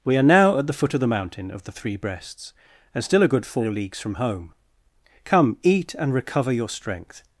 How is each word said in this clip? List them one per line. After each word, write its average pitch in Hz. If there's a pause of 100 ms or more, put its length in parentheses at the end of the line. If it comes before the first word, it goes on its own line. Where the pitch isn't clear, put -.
We 131
are 135
now 190
at 139
the 147
foot 143
of 139
the 127
mountain 95
of 98
the 107
Three 104
Breasts, - (420)
and 120
still 196
a 190
good 123
four 113
leagues 101
from 104
home. 98 (760)
Come, 151
eat, 185
and 143
recover 131
your 117
strength." - (200)